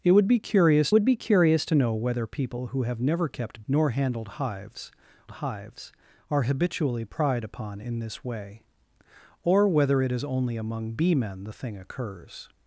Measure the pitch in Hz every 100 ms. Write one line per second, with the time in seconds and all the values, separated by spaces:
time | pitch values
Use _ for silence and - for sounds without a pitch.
0 | 175 196 202 240 - 202 170 151 147 220
1 | 214 247 - 196 165 156 - 156 120 110
2 | 123 120 113 - 127 123 127 131 120 113
3 | 127 170 156 - 117 110 107 143 156 117
4 | 135 113 104 - 131 98 104 - - _
5 | _ _ - - 143 104 107 - - _
6 | _ _ _ 143 123 135 170 - 143 120
7 | 113 - 147 123 110 - 107 101 117 117
8 | 113 - 127 113 101 107 _ _ _ _
9 | _ - - _ 170 190 208 156 139 139
10 | 131 123 139 131 127 113 110 113 113 113
11 | 175 156 107 95 104 - 123 101 92 -
12 | 113 95 - - - _